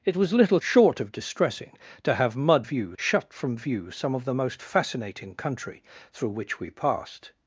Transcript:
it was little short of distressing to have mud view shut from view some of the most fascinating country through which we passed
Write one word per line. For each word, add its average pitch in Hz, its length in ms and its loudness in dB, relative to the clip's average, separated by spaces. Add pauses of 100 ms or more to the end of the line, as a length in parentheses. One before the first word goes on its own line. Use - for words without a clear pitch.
it 185 140 0
was 185 160 2
little 208 260 6
short 214 400 6
of 104 120 -6
distressing - 640 -4 (240)
to 135 140 2
have 117 200 0
mud 143 320 4
view 101 360 -6
shut - 340 -2
from 127 240 -4
view 110 360 -6
some 135 240 -4
of 123 100 -6
the 131 80 -2
most 131 300 -4
fascinating 104 720 -4
country - 480 -8 (280)
through - 180 -4
which 104 300 -8
we 85 120 -8
passed - 640 -4 (140)